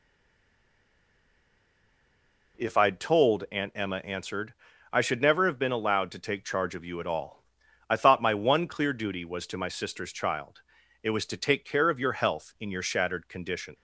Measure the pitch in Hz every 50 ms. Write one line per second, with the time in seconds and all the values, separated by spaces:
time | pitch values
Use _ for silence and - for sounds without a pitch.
0 | _ _ _ _ _ _ _ _ _ _ _ _ _ _ _ _ _ _ _ _
1 | _ _ _ _ _ _ _ _ _ _ _ _ _ _ _ _ _ _ _ _
2 | _ _ _ _ _ _ _ _ _ _ _ - 117 107 - 110 104 101 95 -
3 | - - 160 165 143 120 107 92 - - - 101 98 - _ 107 101 95 95 95
4 | - 101 98 95 90 - 98 98 110 117 - _ - - _ _ _ - - 123
5 | 117 - 131 117 131 147 156 170 185 185 147 123 135 127 127 117 107 107 101 98
6 | 95 87 - 92 - - 104 101 _ - - 95 92 87 95 87 82 87 87 87
7 | 82 87 82 80 71 71 - _ _ _ _ _ _ _ _ _ _ _ 113 113
8 | - 139 135 117 117 113 107 104 104 123 139 165 175 - - - 147 143 131 117
9 | 113 101 92 90 85 82 87 90 90 - - 92 92 87 - - 107 98 - -
10 | 92 87 - - - 92 80 76 69 - _ - _ _ _ _ _ _ _ _
11 | - 110 110 107 - - 110 98 - - 139 135 _ - - 143 156 170 156 123
12 | 135 131 110 - 123 104 80 78 - - _ _ 113 101 92 92 90 - - 101
13 | 90 85 90 85 80 _ - 92 87 90 90 85 - - 71 _